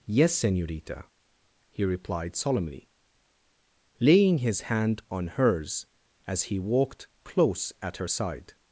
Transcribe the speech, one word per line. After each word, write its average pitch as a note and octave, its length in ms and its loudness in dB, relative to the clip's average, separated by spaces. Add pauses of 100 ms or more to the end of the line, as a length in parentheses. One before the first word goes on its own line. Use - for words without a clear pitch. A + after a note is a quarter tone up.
"Yes, C3 260 4
Senorita," E2+ 720 -2 (640)
he G#2 160 -2
replied F2+ 500 -4
solemnly, F2+ 540 -4 (1080)
laying F3 400 6
his A#2+ 220 -2
hand A2 500 0
on F2+ 160 -4
hers F2 580 0 (400)
as F#2+ 180 -4
he G2+ 140 -4
walked A#2+ 480 -2 (180)
close - 480 0 (120)
at F#2 140 -6
her F2+ 120 -6
side. - 480 -6 (180)